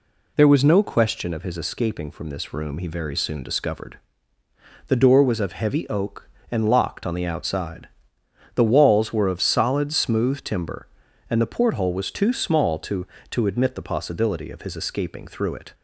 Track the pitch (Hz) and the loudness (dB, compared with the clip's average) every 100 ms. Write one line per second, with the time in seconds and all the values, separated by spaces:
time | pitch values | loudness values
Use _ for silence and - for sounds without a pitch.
0 | _ _ _ - 147 143 143 180 202 - | _ _ _ 4 6 8 6 6 4 2
1 | 110 - 87 80 95 87 - - 113 - | 2 0 -6 -4 -4 -6 -8 -2 -2 -2
2 | 76 - 80 71 - 71 78 76 85 82 | -8 -8 -8 -8 -8 -6 -4 -4 -6 -4
3 | 78 71 - 76 65 - 82 80 - - | -4 -6 -6 -6 -6 -6 -6 -8 -12 -16
4 | _ _ _ _ _ _ - - - 127 | _ _ _ _ _ _ -20 -20 -2 4
5 | 127 131 135 110 98 - 110 139 - 104 | 6 6 4 2 -2 -2 -2 -2 -2 -4
6 | 101 - - _ - 117 110 123 - - | -4 -8 -20 _ -6 0 2 2 2 -4
7 | 90 85 87 82 - 95 82 80 - _ | -6 -4 -4 -4 -4 -4 -6 -12 -18 _
8 | _ _ _ _ - - 113 127 139 104 | _ _ _ _ -6 0 4 6 6 4
9 | 110 110 98 87 - - 117 143 147 151 | 2 0 0 0 -2 0 0 0 -2 -4
10 | - 110 123 139 - 95 80 - - _ | 0 0 0 -2 -4 -4 -4 -8 -12 _
11 | _ _ _ 117 110 - 240 120 92 90 | _ _ _ 0 0 0 0 2 -2 -2
12 | - - 214 247 - 160 101 80 - 98 | -6 -2 -2 0 0 0 0 -2 -4 -6
13 | 87 - - - 104 101 127 - - 82 | -6 -16 -6 -2 0 0 -2 -4 -6 -6
14 | - 87 113 82 78 - 95 85 - - | -4 -2 -2 -2 -8 -10 -10 -8 -6 -6
15 | 90 - 52 - 98 69 - _ | -6 -8 -14 -4 -4 -4 -14 _